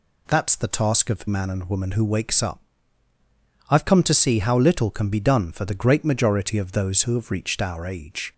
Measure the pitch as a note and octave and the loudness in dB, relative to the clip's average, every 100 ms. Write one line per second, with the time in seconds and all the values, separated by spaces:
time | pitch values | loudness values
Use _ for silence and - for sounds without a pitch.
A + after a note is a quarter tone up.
0 | _ _ - D#3 - - A2+ - G#2+ G#2+ | _ _ -2 -2 0 0 0 0 2 2
1 | - G#2 - G2 F#2+ F#2 F2+ G2 F#2 G2+ | 0 -4 -4 -4 -4 -6 -6 -6 -2 -2
2 | G#2+ G#2+ A2+ - G#2+ - _ _ _ _ | 0 -2 0 0 0 -6 _ _ _ _
3 | _ _ _ _ _ _ _ D3 - F#3+ | _ _ _ _ _ _ _ 0 4 4
4 | - D#3 C#3 A2+ G2+ B2 C#3 - G#2+ - | 6 4 4 2 2 4 4 2 -2 -2
5 | G#2 G#2 G2+ C3+ E2+ - F#2+ G2 B2 D3+ | -2 0 2 2 0 -8 -8 -2 2 2
6 | D#3 C3 A2+ G2+ F#2+ G#2+ F#2 G#2 F#2+ G2 | 0 0 0 0 -2 -4 -4 -4 0 0
7 | B2 A#2+ A2 F#2+ - - F#2+ E2+ F2 F#2+ | 0 -4 -4 -8 -6 -6 -6 -6 -8 -10
8 | - - - | -12 -12 -12